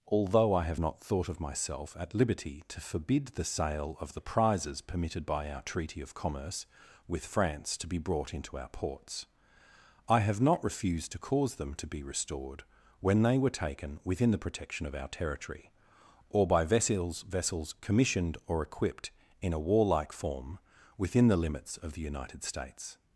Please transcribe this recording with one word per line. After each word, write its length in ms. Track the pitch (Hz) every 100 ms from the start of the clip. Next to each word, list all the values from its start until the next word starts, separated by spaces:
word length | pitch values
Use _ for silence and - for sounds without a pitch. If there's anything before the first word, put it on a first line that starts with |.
| -
Although 460 | 104 95 110 113
I 100 | 92
have 180 | 82 82
not 220 | 80 -
thought 280 | - 95 90
of 100 | 82
myself 560 | 76 67 - 73 76 82
at 160 | 85
liberty 480 | 104 131 - 78 71 -
to 140 | -
forbid 460 | - 90 78 143 139
the 160 | -
sale 520 | 82 - 78 76 73 -
of 140 | -
the 80 | -
prizes 600 | - - 113 98 76 71
permitted 440 | - 87 82 90
by 260 | 76 73 73
our 100 | 71
treaty 400 | - 90 80 -
of 120 | 67
commerce 520 | - 87 71 76 - - - - - -
with 180 | 82
France 520 | - - 90 73 - -
to 100 | 80
be 100 | 85
brought 360 | 80 78 69
into 240 | 73 - 69
our 120 | 64
ports, 580 | - 78 67 - - - _ _ _ _ - - _ -
I 140 | 113
have 200 | 101 101
not 220 | 135 170
refused 500 | 104 - 95 82 -
to 80 | -
cause 360 | - 139 139
them 200 | - 71
to 120 | 71 73
be 160 | 78
restored 600 | 69 - - 71 67 69 - _ _ _
when 220 | 95 104
they 140 | 113 131
were 140 | 131
taken 480 | - 80 71 71 76
within 260 | 92 92 120
the 80 | 98
protection 480 | - - 82 - 76
of 80 |
our 140 | 69 67
territory, 640 | - 82 67 - 71 - _ _ _ - _ _
or 180 | 104 92
by 160 | 87
vessels 600 | 80 113 - 101 87 80
vessels 500 | - 92 - 87 76 -
commissioned 560 | - 104 131 95 85 80 -
or 160 | 82
equipped 480 | 76 - 98 - - _ _ _
in 120 | 92
a 60 | 80
warlike 540 | 78 110 104 80 76
form 460 | - 82 67 65 92 _ _ - -
within 300 | 92 123 120
the 100 | 92
limits 400 | 82 69 - -
of 160 | 82
the 80 | 76
United 420 | 76 71 64 -
States. 540 | - - 65 - - - _